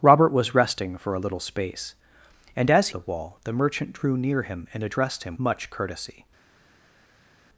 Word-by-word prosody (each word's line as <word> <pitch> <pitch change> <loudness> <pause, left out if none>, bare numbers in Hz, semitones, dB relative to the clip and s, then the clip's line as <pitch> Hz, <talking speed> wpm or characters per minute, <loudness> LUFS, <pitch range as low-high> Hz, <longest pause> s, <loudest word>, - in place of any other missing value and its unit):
Robert 150 +1 +9
was 125 -1 +2
resting 100 -7 +3
for 100 +3 -4
a 95 - -2
little 95 -1 -4
space 95 0 -5 0.6
and - - +1
as - - +7
the - - -9
wall 85 +3 -8
the 115 - -5
merchant 145 +3 0
drew 135 -4 -1
near 130 0 0
him 90 -6 -9
and 110 - -6
addressed 130 +5 -1
him 85 -3 -10
much - - -2
courtesy. - - -7
115 Hz, 165 wpm, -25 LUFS, 95-135 Hz, 0.6 s, Robert